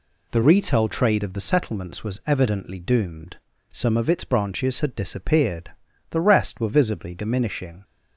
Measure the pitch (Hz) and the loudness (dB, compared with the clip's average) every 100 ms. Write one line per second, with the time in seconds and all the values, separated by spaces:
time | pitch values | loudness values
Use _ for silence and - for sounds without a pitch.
0 | _ _ _ 117 120 190 - 113 110 - | _ _ _ 4 6 4 4 2 2 2
1 | 120 107 101 95 - 180 - 104 90 - | 2 2 -2 -2 0 0 0 -6 -6 -8
2 | 107 92 - 135 120 101 - 92 87 123 | -8 -6 -2 2 2 0 -4 -10 0 0
3 | 92 80 80 - _ _ _ - 120 113 | 0 -8 -14 -18 _ _ _ -2 0 0
4 | 117 170 - 113 101 92 131 - 135 - | 0 -2 0 0 0 -2 -2 -2 -4 -2
5 | 98 98 - 160 117 85 - - _ _ | -6 -2 2 2 2 -2 -12 -20 _ _
6 | _ 160 185 165 - - 110 135 110 98 | _ 0 4 2 2 -4 0 2 2 -2
7 | 92 87 104 127 117 - 85 87 - _ | -6 -6 -2 -2 -2 -6 -12 -14 -20 _
8 | _ | _